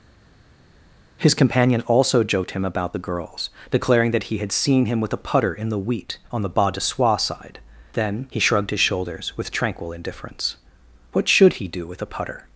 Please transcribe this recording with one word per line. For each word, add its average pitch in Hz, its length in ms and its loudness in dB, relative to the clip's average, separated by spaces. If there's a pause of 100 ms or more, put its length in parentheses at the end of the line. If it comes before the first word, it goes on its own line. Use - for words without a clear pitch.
(1200)
His 151 140 4
companion 123 520 4
also 123 380 4
joked 98 280 -2
him 95 120 -4
about 90 300 -4
the 98 80 -6
girls, 87 500 -8 (220)
declaring 117 400 4
that 110 140 0
he 110 120 -4
had 101 140 -4
seen 131 340 2
him 113 160 0
with 107 120 -2
a - 100 -8
putter 113 280 0
in 110 180 -6
the 101 160 -2
wheat 113 340 -6 (120)
on 117 120 -2
the 95 60 -2
Bas 98 240 2
de 98 80 -6
Soie 113 360 2
side. - 400 -8 (360)
Then 110 360 -2
he 120 100 -4
shrugged 104 300 2
his 104 120 -2
shoulders 90 540 -4
with - 160 -6
tranquil 95 420 -4
indifference. - 640 -8 (560)
What 190 140 0
should 185 260 6
he 98 140 -6
do 85 200 -8
with 90 160 -8
a 104 40 -6
putter? - 360 -8 (120)